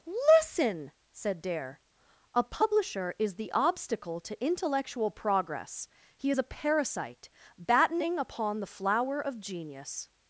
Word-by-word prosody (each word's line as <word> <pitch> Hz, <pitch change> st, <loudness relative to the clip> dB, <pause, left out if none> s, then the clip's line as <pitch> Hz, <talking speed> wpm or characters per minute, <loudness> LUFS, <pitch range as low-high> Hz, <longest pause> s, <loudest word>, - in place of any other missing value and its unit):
"Listen!" 315 Hz, -, +4 dB, 0.2 s
said 195 Hz, -6 st, -4 dB
Dare. 155 Hz, -7 st, -5 dB, 0.5 s
"A 245 Hz, -, +4 dB
publisher 370 Hz, -, +1 dB
is 215 Hz, -4 st, 0 dB
the 220 Hz, +3 st, -7 dB
obstacle 230 Hz, -, 0 dB
to 215 Hz, +6 st, -9 dB
intellectual 275 Hz, -, 0 dB
progress. 195 Hz, -3 st, -2 dB, 0.3 s
He 275 Hz, -, 0 dB
is 275 Hz, -1 st, +1 dB
a -, -, +4 dB
parasite, 280 Hz, -, -2 dB, 0.3 s
battening 320 Hz, -, +4 dB
upon 215 Hz, -5 st, -3 dB
the 200 Hz, -, -5 dB
flower 235 Hz, +10 st, 0 dB
of 275 Hz, -5 st, -5 dB
genius. 160 Hz, -9 st, -8 dB
230 Hz, 120 wpm, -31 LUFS, 190-295 Hz, 0.5 s, Listen